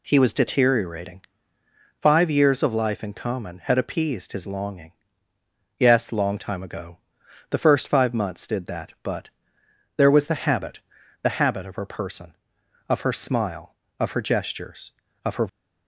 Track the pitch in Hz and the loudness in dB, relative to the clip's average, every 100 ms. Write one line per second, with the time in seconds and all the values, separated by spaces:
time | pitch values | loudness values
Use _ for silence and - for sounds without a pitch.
0 | - 143 127 - 120 - 127 127 90 82 | 4 4 4 4 0 2 2 2 -2 -8
1 | 85 92 _ _ _ _ _ _ _ _ | -12 -14 _ _ _ _ _ _ _ _
2 | 147 156 170 143 143 131 139 110 110 104 | 2 4 2 4 4 4 0 0 -2 -2
3 | 104 104 120 127 98 90 - 127 - - | -8 -6 -6 -6 -8 -10 0 0 0 -4
4 | 160 107 - 101 92 98 101 92 80 _ | -2 -4 -6 -8 -6 -4 -6 -8 -16 _
5 | _ _ _ _ _ _ _ _ 123 117 | _ _ _ _ _ _ _ _ 4 4
6 | - 107 101 101 - 92 90 82 85 85 | 2 -2 0 -2 -6 -8 -8 -10 -12 -18
7 | _ _ _ - _ - 160 143 - 143 | _ _ _ -20 _ 2 4 4 2 2
8 | 127 120 98 90 - 104 87 85 82 _ | 2 0 -4 -6 -4 -4 -4 -10 -10 _
9 | 101 85 - _ _ _ _ _ _ - | -8 -8 -10 _ _ _ _ _ _ 4
10 | 143 147 143 160 - 113 87 - _ _ | 6 6 4 -2 0 -2 -4 -14 _ _
11 | _ _ 123 - 139 101 95 92 101 - | _ _ -2 2 0 0 -8 -8 -8 -6
12 | 95 - 82 _ _ _ _ _ _ 123 | -6 -6 -10 _ _ _ _ _ _ 0
13 | 135 - - 123 101 82 85 _ _ _ | 0 -2 0 0 0 -4 -14 _ _ _
14 | 113 127 - 110 - - - - - _ | -2 -2 0 -2 -2 -10 -12 -14 -20 _
15 | _ _ - - 104 _ _ _ | _ _ -6 -2 -4 _ _ _